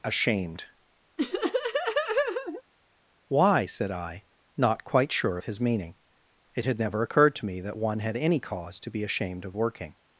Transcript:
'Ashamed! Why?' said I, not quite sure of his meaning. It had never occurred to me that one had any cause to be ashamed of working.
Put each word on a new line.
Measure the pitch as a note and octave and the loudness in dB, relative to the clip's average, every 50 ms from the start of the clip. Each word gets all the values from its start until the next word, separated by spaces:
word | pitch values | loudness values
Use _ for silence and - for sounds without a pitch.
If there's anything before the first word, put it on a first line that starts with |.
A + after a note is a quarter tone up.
| - | -2
'Ashamed! | A2+ A2+ - - C3 A2 G2 F#2 E2 E2 - - - _ _ _ _ _ _ _ _ _ - C#4 - F4+ B4+ A4+ - - B4+ D5 A#4+ - D5 F5 A#4 A4 C#5 D#5 A#4 A4+ B4 D5 B4 F4+ B4+ C5+ F#4+ D4+ B4 _ _ _ _ _ _ _ _ _ _ _ _ _ | 0 2 4 4 4 4 2 0 -4 -6 -10 -14 -16 _ _ _ _ _ _ _ _ _ -4 -4 -2 -2 -2 -2 0 0 0 -2 0 -2 -2 -2 0 0 0 0 2 0 0 0 0 -2 -4 -6 -6 -10 -10 _ _ _ _ _ _ _ _ _ _ _ _ _
Why?' | _ C3+ C#3 E3+ G3+ F#3+ C3+ G2+ | _ 2 4 4 6 4 2 0
said | - - - G#2+ F#2+ | -2 -2 -4 -2 -2
I, | F#2+ F2+ E2+ E2+ E2 G2 _ _ _ _ _ _ _ | -2 -6 -6 -8 -10 -12 _ _ _ _ _ _ _
not | - C3 A2 A2 - - | 2 2 2 2 0 -4
quite | - - C3 C3+ D3 | 2 2 2 4 4
sure | - - - G#2 F2 | 0 0 0 0 -2
of | F2+ - | -2 -4
his | - G#2 G2+ | -6 -4 0
meaning. | B2 A#2+ A#2 G#2+ E2+ E2+ - _ _ _ _ _ _ _ _ _ _ _ _ | 0 2 2 0 -2 -6 -12 _ _ _ _ _ _ _ _ _ _ _ _
It | B2+ A2+ | -2 -2
had | B2+ A#2+ G#2+ | 0 0 0
never | A2+ G#2 F#2+ G#2+ A2+ | 0 0 0 0 -2
occurred | - - D3 D3 D3+ C#3+ | 2 6 6 6 6 6
to | - - | 0 -6
me | G2+ F2+ F#2 | -4 -4 -4
that | F2+ G2+ G#2+ | -6 -6 -4
one | A2 A2 A2 G#2+ A2 | -2 -2 0 0 0
had | G#2 A2 G#2+ | -2 -2 -2
any | B2 D3+ E3 F3 C3+ | 0 2 2 2 2
cause | - - - F2+ E2+ F2 - - | 0 -4 -6 -6 -6 -8 -10 -10
to | - A2+ | -10 -6
be | G#2+ G#2+ G#2 | -4 -4 -4
ashamed | G2+ - - G#2+ F#2 F2+ F2+ G2+ | -2 -2 -2 -2 -2 -4 -6 -8
of | F#2+ F2+ | -8 0
working. | G#2 A2+ A#2 - - F2+ D#2 D#2 _ _ _ _ | 0 0 0 0 -4 -12 -12 -12 _ _ _ _